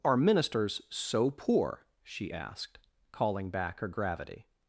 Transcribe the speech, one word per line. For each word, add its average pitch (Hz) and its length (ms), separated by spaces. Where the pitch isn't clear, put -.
"Are 131 140
ministers 143 720
so - 400
poor?' 143 560
she - 320
asked, - 460
calling 98 380
back 92 320
her 110 80
gravity. 90 640